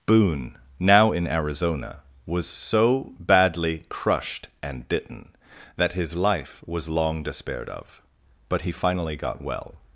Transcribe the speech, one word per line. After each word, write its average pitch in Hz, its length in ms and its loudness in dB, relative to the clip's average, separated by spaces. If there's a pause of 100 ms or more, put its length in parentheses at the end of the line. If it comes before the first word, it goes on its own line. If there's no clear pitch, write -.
Boone, 85 500 4 (220)
now 101 320 6
in 85 160 -2
Arizona, 76 680 -2 (280)
was 85 240 -2
so 120 680 0
badly 85 720 2
crushed - 580 -2 (160)
and 67 260 -10
bitten - 400 -4 (480)
that 87 160 2
his 82 220 -4
life 90 500 -2
was 85 240 -6
long 80 320 0
despaired 65 480 -8
of, 50 320 -14 (480)
but 90 140 0
he 90 80 -4
finally 87 440 -2
got 67 280 -8
well. 60 320 -8 (200)